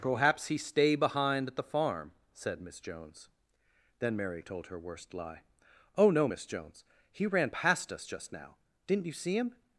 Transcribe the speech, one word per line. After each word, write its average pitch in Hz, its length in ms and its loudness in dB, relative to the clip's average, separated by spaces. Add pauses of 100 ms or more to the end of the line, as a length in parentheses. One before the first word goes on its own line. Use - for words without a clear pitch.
"Perhaps 135 460 2
he 156 100 -2
stay 147 380 4
behind 139 520 2
at 131 80 -10
the 156 80 -2
farm," 92 480 -2 (220)
said 92 260 -4
Miss 90 200 -14
Jones. 82 500 -12 (720)
Then 117 180 0
Mary 92 240 -4
told 90 260 -10
her 90 120 -10
worst 85 340 -12
lie. 82 300 -10 (520)
"Oh, 208 140 8
no, 151 180 4
Miss 110 220 -2
Jones. 82 380 -10 (260)
He 202 160 -2
ran 180 240 2
past - 440 0
us - 140 -10
just - 280 -10
now. 71 240 -16 (300)
Didn't 190 200 0
you 156 60 -6
see 180 240 -4
him?" 240 180 -2 (240)